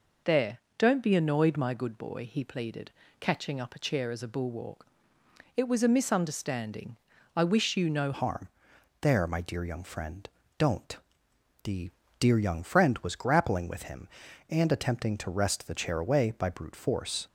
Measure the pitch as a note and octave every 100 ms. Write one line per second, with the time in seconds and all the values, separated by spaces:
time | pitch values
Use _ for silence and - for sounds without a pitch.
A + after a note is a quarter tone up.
0 | _ _ - D#3 A2 A#2+ _ - A3+ C4+
1 | A3+ F#3 D#3 D3 D#3+ D3+ B2 A#2+ B2 A2
2 | A#2 A2 A#2+ D3 B2 C3 A#2 G#2+ G2+ _
3 | - _ - D#3 - C#3 B2 - - D3
4 | B2 A#2 A#2+ C3+ B2+ A2+ A#2 - - _
5 | _ _ _ _ - - B3+ A#3+ A#3+ B3+
6 | B3 G3 E3 - - B2+ G#2+ G#2 - A#2
7 | _ _ _ - E3+ A3 - - E3+ D3
8 | C#3+ C#3 A#2+ - - _ _ - _ _
9 | D3+ A#2+ E2+ E2+ F2 F2 F2 D#2+ F#2 -
10 | D#2+ F2+ - _ _ _ D3 F#2 _ -
11 | _ _ _ _ _ _ - F#2+ F2 _
12 | _ _ B2 A#2 G2+ E2 - F3+ D#3+ A2+
13 | - - A#2+ D#3 - F2+ F2 F2+ - C2
14 | - - - - _ D#3+ E3 C#3+ - A#2+
15 | A2+ G#2 - F2+ G2+ - - E2 - E2
16 | E2+ C#3+ A2+ - F#2 - D#2+ - - F#2+
17 | - - -